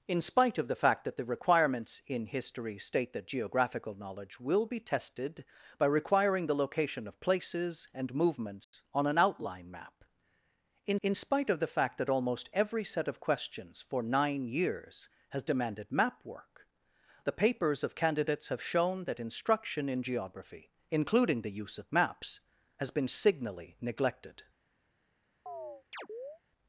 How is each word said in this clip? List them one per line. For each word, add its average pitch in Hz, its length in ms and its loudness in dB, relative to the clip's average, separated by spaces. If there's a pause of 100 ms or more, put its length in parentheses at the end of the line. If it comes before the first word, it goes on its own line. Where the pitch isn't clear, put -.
In 175 140 2
spite 254 360 2
of 135 100 0
the 123 80 0
fact 123 300 4
that 127 100 -4
the 127 100 -4
requirements 131 800 2
in 120 180 -2
history 117 520 -6
state 123 360 -2
that 101 140 -6
geographical 120 680 -2
knowledge 98 440 -12
will 170 260 0
be 226 140 -8
tested 143 680 -4 (320)
by 147 80 4
requiring 185 640 4
the 147 80 2
location 139 520 -2
of - 120 -14
places 175 720 0
and 131 200 -6
movements 120 680 0 (120)
on 143 120 2
an 147 120 2
outline 92 520 2
map, - 340 -16 (840)
in 202 160 0
in 202 120 0
spite 269 380 0
of 156 100 2
the 160 60 2
fact - 320 0
that 123 100 0
almost 127 440 0
every 208 300 0
set - 240 -2
of 139 140 -6
questions - 600 -4
for 127 200 -2
nine 139 440 0
years 123 600 -4 (220)
has 139 120 -4
demanded 117 500 -2
map 214 320 0
work, - 420 -16 (580)
the - 80 2
papers 180 500 2
of 131 140 -4
candidates 151 520 0
have 127 140 -4
shown 180 440 0
that 123 140 -6
instruction 143 680 0
in 127 120 -2
geography, 98 680 -6 (220)
including 156 500 4
the 104 100 -6
use 101 260 -6
of - 140 -12
maps, - 480 0 (380)
has 131 140 -2
been 135 160 0
signally 110 720 2
neglected. 120 640 -2 (2250)